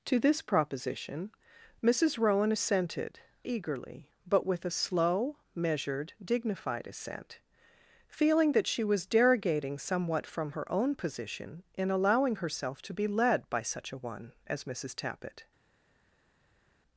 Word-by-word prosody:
To 255 -3 +3
this 295 +5 +4
proposition 150 - -1 0.5
Missus 240 +4 +4
Rowan 210 -1 +4
assented, 200 -5 0 0.3
eagerly, 160 - -6 0.2
but 195 0 +3
with 180 -2 -1
a 180 - -1
slow, 180 - +1 0.2
measured, 150 -3 -2
dignified 230 -1 -2
assent, - - -10 0.7
feeling 310 -1 +4
that - - +4
she 225 - +1
was 205 -3 +1
derogating 190 - +4
somewhat 175 -3 -1
from 155 -3 -5
her 150 0 -7
own 250 +10 +2
position 155 - -7
in 190 0 -1
allowing 215 +6 +4
herself 150 -7 -4
to 195 - -8
be 210 +3 0
led 230 +4 +2
by - - 0
such - - -5
a - - -8
one - - -10
as - - -5
Missus - - -7
Tappitt. - - -8
190 Hz, 130 wpm, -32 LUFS, 160-230 Hz, 0.7 s, this